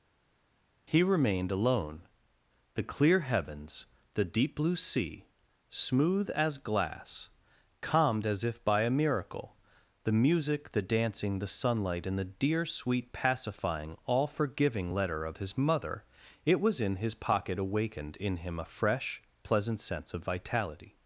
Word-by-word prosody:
He 160 +3 +6
remained 125 - +2
alone. 95 -7 0 0.7
The - - -1
clear 155 +6 +5
heavens, 80 - -3 0.3
the 105 - +2
deep 110 - 0
blue 165 +4 +1
sea, - - -1 0.4
smooth 175 +10 +2
as 155 -2 +1
glass, 105 - -3 0.5
calmed 145 -9 +3
as 105 -1 0
if 120 0 -3
by 105 0 +4
a 120 +3 +2
miracle, 145 - -1 0.5
the 110 - +1
music, 150 +5 +3
the 105 - +1
dancing, 105 -1 0
the 100 +1 -4
sunlight, 100 -8 +1
and 95 0 -2
the 95 0 -5
dear, 160 +10 +1
sweet, 125 -6 -2
pacifying, 100 -11 -1
all 130 +4 +2
forgiving 135 - 0
letter 90 -5 -1
of 80 0 -6
his 100 0 -6
mother 150 +4 0 0.4
it 175 +5 +5
was 220 - +2
in 100 -3 0
his 110 +3 -2
pocket 100 -3 -1
awakened 95 -6 -3
in 95 -2 -3
him 85 0 -7
a 80 - -8
fresh, - - 0 0.2
pleasant 110 +1 +1
sense - - -4
of - - -7
vitality. - - -4
110 Hz, 140 wpm, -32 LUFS, 95-145 Hz, 0.7 s, He